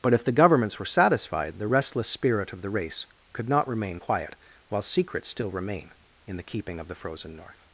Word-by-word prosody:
But 125 -1 +3
if 120 0 +4
the 130 - +1
Governments 145 - +6
were - - -7
satisfied, - - +2
the 105 - -4
restless 125 -1 +2
spirit 110 -7 +1
of 95 - -13
the 100 - -6
race 100 -6 -4 0.3
could 120 +1 -7
not 145 0 +3
remain 105 -8 -5
quiet 85 - -4 0.3
while 105 -1 -2
secrets 175 - 0
still 110 -6 -3
remain 95 -1 -7 0.4
in 95 - -9
the 90 - -10
keeping 95 -6 -8
of 85 - -11
the - - -10
frozen 80 0 -11
North. - - -20
105 Hz, 210 wpm, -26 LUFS, 95-125 Hz, 0.4 s, Governments